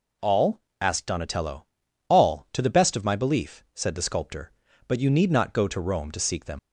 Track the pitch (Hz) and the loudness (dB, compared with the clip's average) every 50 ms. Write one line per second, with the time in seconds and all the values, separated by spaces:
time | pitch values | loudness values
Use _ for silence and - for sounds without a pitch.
0 | _ _ _ _ - 107 98 101 135 202 220 _ _ _ _ _ 98 95 85 - | _ _ _ _ 0 0 2 4 2 0 0 _ _ _ _ _ -2 -2 -2 -2
1 | _ - 95 85 82 - - 92 80 76 69 69 _ _ _ _ _ _ _ _ | _ -4 -4 -4 -4 -4 -4 -4 -4 -4 -8 -10 _ _ _ _ _ _ _ _
2 | _ _ 170 185 123 85 76 73 - _ - - 127 127 117 175 185 - - 113 | _ _ 4 6 6 4 2 -4 -12 _ -6 -2 -2 4 4 4 4 4 0 -2
3 | 98 104 101 101 127 135 151 120 76 - - - _ _ _ - - 98 80 87 | -2 -2 0 0 0 0 0 -2 -2 -6 -14 -20 _ _ _ -4 -4 -4 -4 -2
4 | - - - 87 76 _ - 78 71 - _ _ _ _ _ _ _ - 127 120 | -6 -4 -4 -4 -4 _ -10 -12 -12 -14 _ _ _ _ _ _ _ -4 -2 0
5 | 135 139 139 156 196 190 160 123 101 - _ 113 104 98 - 98 82 92 95 82 | 2 2 4 4 4 4 4 2 2 2 _ 0 0 0 0 -4 -2 -2 -2 -4
6 | 73 76 - 90 - - 92 80 - - 76 69 _ _ | -4 -6 -8 -6 -4 -4 -4 -6 -6 -10 -12 -12 _ _